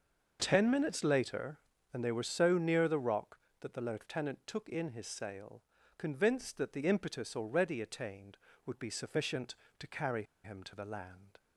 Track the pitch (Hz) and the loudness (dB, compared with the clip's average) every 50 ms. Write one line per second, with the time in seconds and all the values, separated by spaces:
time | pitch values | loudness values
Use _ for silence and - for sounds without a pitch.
0 | _ _ _ _ _ _ _ - - - - 190 214 233 262 285 285 - 175 - | _ _ _ _ _ _ _ -6 2 6 6 6 8 6 4 4 2 0 -2 0
1 | - 151 143 135 120 - - 95 - 131 151 _ _ _ _ _ _ _ - 123 | 2 4 4 4 4 0 -4 -6 -6 -6 -10 _ _ _ _ _ _ _ -6 -2
2 | 117 120 117 117 120 - - - 170 175 185 180 165 165 165 165 165 156 160 147 | -2 0 0 0 -2 -2 2 4 6 6 6 4 4 4 4 4 4 4 2 2
3 | 123 120 107 104 - _ - _ _ _ _ _ - - - 131 120 117 110 107 | 2 2 0 0 -2 _ -20 _ _ _ _ _ -14 -10 -8 -6 -4 -4 -4 -6
4 | - - - 165 147 147 131 _ _ - - 214 - - - 165 170 156 113 117 | -8 -6 -4 -2 -2 -2 -4 _ _ -8 -8 -8 -6 -4 -4 -4 -4 -4 -8 -10
5 | 98 - - - 120 101 98 98 104 110 110 110 _ _ _ _ _ _ _ - | -10 -10 -8 -6 -6 -8 -8 -10 -12 -14 -16 -18 _ _ _ _ _ _ _ -6
6 | - 160 143 135 190 226 254 254 - - - - 139 - - 143 139 175 202 196 | -6 -6 0 4 4 4 4 2 -4 -10 -2 -2 -4 -2 -2 0 4 4 4 4
7 | - 165 - 135 110 - - 127 110 107 123 170 185 170 160 117 107 - - - | 2 -4 -6 -6 -8 -4 -4 -4 -4 2 2 2 2 2 0 -4 -4 -6 -6 -6
8 | 131 104 98 98 98 101 - _ _ - - _ _ - 120 _ 131 110 - - | -6 -6 -6 -10 -16 -18 -20 _ _ -20 -20 _ _ -8 -6 _ -6 -6 -4 -6
9 | 131 - - 156 143 - - 131 123 - - _ _ _ _ _ - - - - | -8 -2 -2 -2 0 0 -4 -4 -4 -6 -12 _ _ _ _ _ -14 -12 -6 -4
10 | 160 135 120 113 104 _ _ _ - 107 104 95 92 - - 101 101 101 107 104 | -2 0 0 -2 -4 _ _ _ -14 -12 -12 -12 -12 -14 -10 -10 -8 -8 -8 -8
11 | 92 92 92 92 98 101 _ - _ _ _ | -8 -12 -14 -20 -20 -20 _ -20 _ _ _